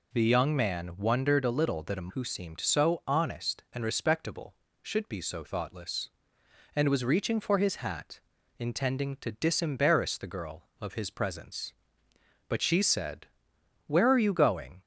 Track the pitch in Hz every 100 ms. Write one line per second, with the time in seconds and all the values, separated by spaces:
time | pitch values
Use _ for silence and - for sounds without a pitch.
0 | _ 120 113 120 139 151 107 87 87 87
1 | 104 127 135 143 123 123 160 82 78 92
2 | 90 127 123 - 85 80 - 147 156 170
3 | - 147 156 - - - _ 131 113 -
4 | - 160 107 80 - _ _ _ - 214
5 | 214 98 - 85 80 92 80 87 82 -
6 | - _ _ _ _ - - - 147 139
7 | 123 175 - 226 - 196 196 - 113 82
8 | - - _ _ _ _ 120 117 131 131
9 | 139 139 - 110 160 - 160 131 143 156
10 | 87 - 95 92 80 78 _ _ 101 -
11 | - - 101 82 82 - - _ _ _
12 | _ _ _ _ _ 120 - 175 202 -
13 | 78 78 - _ _ _ _ _ - 151
14 | 240 262 208 170 135 87 65 -